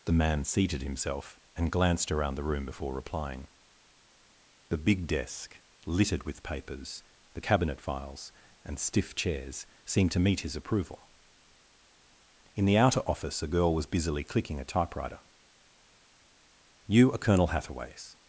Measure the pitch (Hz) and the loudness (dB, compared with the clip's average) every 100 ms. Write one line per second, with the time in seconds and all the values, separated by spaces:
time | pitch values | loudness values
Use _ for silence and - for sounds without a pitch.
0 | - 80 80 76 71 - 92 71 69 67 | 4 4 4 2 0 0 2 0 -4 -4
1 | - 69 - - _ - 82 90 90 87 | -4 -6 -8 -20 _ -2 0 4 4 2
2 | - 78 73 69 73 73 67 - 67 65 | 0 0 0 -2 -2 -2 -4 -6 -6 -6
3 | - 82 71 65 69 _ _ _ _ _ | -6 -6 -6 -8 -14 _ _ _ _ _
4 | _ _ _ _ _ _ _ 78 78 98 | _ _ _ _ _ _ _ -2 2 0
5 | 82 76 65 - - - _ _ - 87 | 0 -2 -4 -12 -14 -20 _ _ -4 0
6 | 104 76 76 - - 71 - 67 67 - | 2 0 -4 -10 -8 -8 -8 -12 -12 -16
7 | - _ _ - - 101 82 67 - 67 | -18 _ _ -12 0 2 2 -2 -6 -8
8 | 69 67 - - - _ - 76 - 104 | -8 -14 -18 -20 -20 _ -12 -8 -2 -2
9 | - - 92 71 67 69 - - - - | -2 -4 -2 -4 -6 -12 -16 -20 -2 2
10 | 92 90 92 92 76 73 - 110 78 - | 2 4 2 2 -4 -10 -2 -2 -2 -12
11 | - _ _ _ _ _ _ _ _ _ | -20 _ _ _ _ _ _ _ _ _
12 | _ _ _ _ - - 98 104 127 - | _ _ _ _ -10 0 4 6 4 2
13 | - 80 78 - 78 85 87 80 73 92 | -2 -4 -4 -6 -2 2 4 2 0 -2
14 | 80 73 73 120 - 73 67 92 82 76 | 0 -4 -2 -4 -2 -8 -2 -2 -2 -4
15 | 67 64 _ _ _ _ _ _ _ _ | -8 -10 _ _ _ _ _ _ _ _
16 | _ _ _ _ _ _ _ _ - 110 | _ _ _ _ _ _ _ _ 4 8
17 | 127 120 - 95 85 80 - 64 60 - | 8 6 4 6 4 2 -4 -10 -12 -12
18 | - - | -20 -20